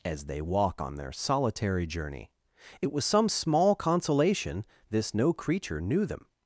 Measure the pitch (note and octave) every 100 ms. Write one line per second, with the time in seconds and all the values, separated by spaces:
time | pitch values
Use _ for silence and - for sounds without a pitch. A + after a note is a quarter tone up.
0 | E2+ D#2 C#2+ C#2+ D#2+ F#2+ G2 - C#2 C#2+
1 | C2+ - - C#3 B2 - G#2 F#2 E2+ E2
2 | D2+ C2+ G#1 _ _ _ - - C#3+ C#3+
3 | - G#3 A3 - - D3+ G3 G3+ E3 E3+
4 | - C#3+ E3 G#3 - E2 - _ _ A2
5 | A2 G#2 D3 D#3+ - F#3 - D#2 F2+ E3
6 | G#3 - - _